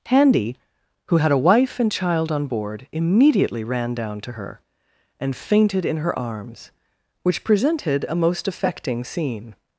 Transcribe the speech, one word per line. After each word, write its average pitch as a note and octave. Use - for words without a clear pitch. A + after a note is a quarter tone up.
Handy, G#3+
who E3+
had D3+
a C#3+
wife G#3
and A3+
child E3
on D3
board, G#2+
immediately F3
ran A#2+
down G#2+
to -
her, G#2
and C3+
fainted G#3
in D#3+
her D#3+
arms, A2+
which -
presented G#3
a D#3
most F3
affecting -
scene. A#2